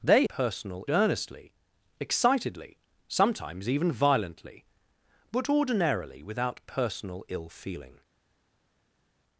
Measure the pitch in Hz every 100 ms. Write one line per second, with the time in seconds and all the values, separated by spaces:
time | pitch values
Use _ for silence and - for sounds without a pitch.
0 | 135 233 277 - 123 - 101 92 117 160
1 | 214 117 - 69 69 _ _ _ _ _
2 | 139 - 240 269 - 87 76 - _ _
3 | _ - 214 - 78 87 101 139 170 113
4 | 143 131 90 85 67 - _ _ _ _
5 | _ _ _ 247 247 294 254 220 165 104
6 | 73 67 82 107 123 - - - 120 -
7 | 98 90 - 90 82 - 101 82 67 67
8 | _ _ _ _ _ _ _ _ _ _
9 | _ _ _